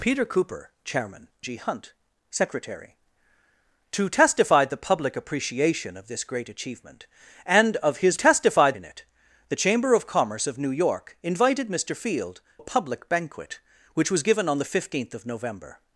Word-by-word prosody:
Peter 250 +1 +1
Cooper, 370 +10 -3
Chairman. - - -6
G. - - -8
Hunt, - - -8 0.4
Secretary. - - -5 1.0
To 200 -2 -1
testify 295 - +6
the 140 +2 -7
public 155 -8 -1
appreciation 145 - -2
of 95 +4 -18
this 120 -2 -5
great 120 -4 -7
achievement, 120 +2 -12 0.4
and 215 +4 +5
of 150 -1 0
his 185 -2 +3
testify 315 - +6
in - - -16
it, 460 - -18 0.5
the - - -2
Chamber 235 +6 +2
of 225 - +4
Commerce 110 -1 0
of 145 - -5
New 140 0 -3
York 140 +7 -2
invited 250 +9 +1
Mister 170 -4 -3
Field 335 - -5 0.2
a 470 - -23
public 255 - -4
banquet, 170 - -4 0.3
which 160 +2 +1
was 185 -5 +2
given 215 -4 +2
on 145 -1 +1
the 140 - -2
fifteenth 160 - -4
of 115 +1 -12
November. 115 -4 -10
175 Hz, 160 wpm, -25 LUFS, -, 1.0 s, testify